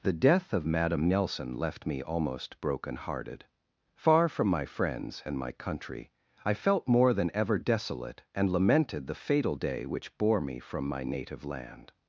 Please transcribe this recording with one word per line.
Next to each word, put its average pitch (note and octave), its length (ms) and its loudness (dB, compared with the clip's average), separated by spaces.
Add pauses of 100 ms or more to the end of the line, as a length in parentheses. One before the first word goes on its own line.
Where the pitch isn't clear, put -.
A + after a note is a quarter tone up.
The G2 100 2
death C#3 380 4
of E2+ 140 0
Madame E2 420 2
Nelson F2 480 0
left D#2+ 300 -4
me C2+ 160 -2
almost D2+ 580 -4
broken C#2 360 -4
hearted. B1+ 500 -8 (500)
Far E3 320 4
from B2+ 200 0
my E2 180 2
friends C2 600 -4
and C#2+ 120 -4
my B1+ 140 -4
country, C#2 580 -8 (340)
I G#2 120 2
felt G3 320 0
more B2 260 6
than F2+ 220 2
ever G#2 240 2
desolate, D#2 640 -2 (100)
and G2+ 160 2
lamented F#2+ 560 2
the C#2 80 -4
fatal C3 420 0
day C2 300 -4
which - 320 -6
bore G#2+ 240 2
me C2+ 180 -4
from C#2 300 -6
my C#2 160 -4
native C2 400 -6
land. A#1+ 480 -10 (160)